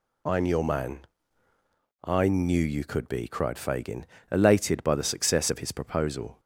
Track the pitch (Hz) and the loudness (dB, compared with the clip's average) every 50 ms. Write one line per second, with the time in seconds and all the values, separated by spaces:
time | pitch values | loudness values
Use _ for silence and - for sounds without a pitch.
0 | _ _ _ _ _ - 92 92 90 90 87 80 80 80 76 67 65 62 69 69 | _ _ _ _ _ 0 0 2 2 2 2 2 2 0 0 -2 -2 -6 -8 -12
1 | 69 _ _ _ _ _ _ _ _ _ _ _ _ _ _ _ _ _ _ _ | -14 _ _ _ _ _ _ _ _ _ _ _ _ _ _ _ _ _ _ _
2 | - - 90 92 92 98 98 92 90 87 87 87 82 76 73 73 69 - - 78 | -6 -2 2 2 4 4 4 2 2 2 2 2 2 0 -2 -4 -6 -2 -4 -4
3 | 62 - 65 62 58 - - - 78 62 60 - - - 67 64 60 - 55 60 | -4 -4 -6 -6 -6 -8 -4 -4 -4 -4 -4 -6 -4 -4 -4 -4 -6 -8 -10 -10
4 | - _ - - _ _ - 92 101 104 104 98 - - 82 71 - 76 73 71 | -12 _ -20 -20 _ _ 0 4 6 6 6 6 4 -2 -2 0 2 0 0 2
5 | 69 - - - - - - 80 - - - - - - - - 67 - - 82 | 0 -6 -4 -2 -2 0 0 0 0 0 -4 -4 -6 -10 -8 -10 -8 -4 -2 -2
6 | 78 76 65 67 55 - - _ _ | 0 -2 -4 -6 -10 -12 -14 _ _